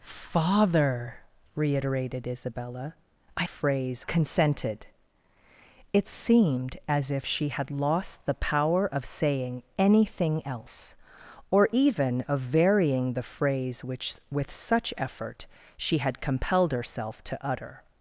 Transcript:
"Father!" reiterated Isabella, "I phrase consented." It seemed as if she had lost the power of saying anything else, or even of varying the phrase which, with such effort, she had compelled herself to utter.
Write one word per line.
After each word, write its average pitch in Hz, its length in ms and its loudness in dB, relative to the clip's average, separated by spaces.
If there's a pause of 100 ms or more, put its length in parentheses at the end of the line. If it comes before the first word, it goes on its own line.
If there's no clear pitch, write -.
"Father!" 160 1120 0 (400)
reiterated 131 720 -2
Isabella, 123 680 -8 (420)
"I - 80 -2
phrase 135 640 -2
consented." 147 800 2 (1040)
It 202 140 2
seemed 147 680 4 (100)
as 143 240 0
if 139 140 -2
she - 240 -2
had 135 220 -4
lost 143 560 -2
the 139 80 0
power 160 520 2
of 139 180 -4
saying 127 580 -2 (140)
anything 190 680 4
else, - 480 -8 (560)
or 202 200 6
even 147 560 2
of 143 140 -2
varying 143 720 2
the 120 100 -4
phrase 131 600 -4
which, 127 300 -6 (160)
with 143 200 -2
such - 460 0
effort, - 500 -8 (300)
she - 220 0
had 127 220 -2
compelled 156 520 0
herself 117 520 -6
to - 200 -6
utter. 135 380 -6 (180)